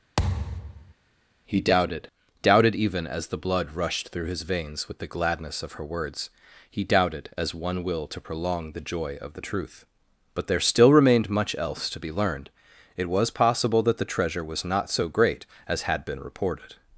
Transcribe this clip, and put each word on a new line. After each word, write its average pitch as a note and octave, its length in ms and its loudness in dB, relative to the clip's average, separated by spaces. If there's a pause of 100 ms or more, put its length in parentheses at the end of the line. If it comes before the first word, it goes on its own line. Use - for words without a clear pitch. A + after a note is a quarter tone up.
(1500)
He G2 160 0
doubted F2 480 0 (320)
doubted G#2+ 340 6
even F2+ 340 -2
as D#2+ 200 -6
the F2+ 100 -4
blood F2+ 340 -2
rushed - 380 -4
through E2+ 180 -6
his E2+ 140 -4
veins D#2 460 -6
with D#2+ 100 -10
the F2 100 -10
gladness E2 540 -4
of D#2 120 -10
her D#2 100 -10
words. D2+ 460 -6 (400)
He G2+ 140 -4
doubted F2+ 540 2
as E2 160 -2
one F2+ 300 -4
will E2 240 -2
to - 120 -10
prolong E2 520 -4
the E2 100 -10
joy D2+ 400 -6
of D2+ 100 -10
the - 100 -12
truth. - 440 -6 (480)
But F2 140 -4
there F2+ 120 2
still A#2+ 320 8
remained B2 380 6
much G#2 260 0
else D2+ 320 -4
to - 120 -10
be D#2+ 120 -8
learned. E2 380 -2 (480)
It F2+ 100 -2
was F#2+ 220 2
possible A#2 540 2
that A2+ 120 2
the - 100 -2
treasure E2+ 380 -2
was D#2 220 -6
not F#2+ 240 -2
so - 180 0
great E2 380 0 (220)
as F2+ 160 -2
had D#2 200 -2
been C2+ 160 -6
reported. - 560 -6 (220)